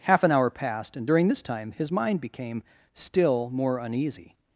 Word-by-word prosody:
Half 190 0 +5
an 180 - +7
hour 130 -4 +5
passed, 110 0 -6
and 115 - -7
during 165 +3 +5
this 255 +7 +2
time 110 -3 -7
his 155 +1 -5
mind 200 -1 0
became 115 -6 -8 0.3
still 125 -10 +1
more 130 -1 -1
uneasy. 120 - -5
130 Hz, 185 wpm, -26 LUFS, 120-170 Hz, 0.3 s, an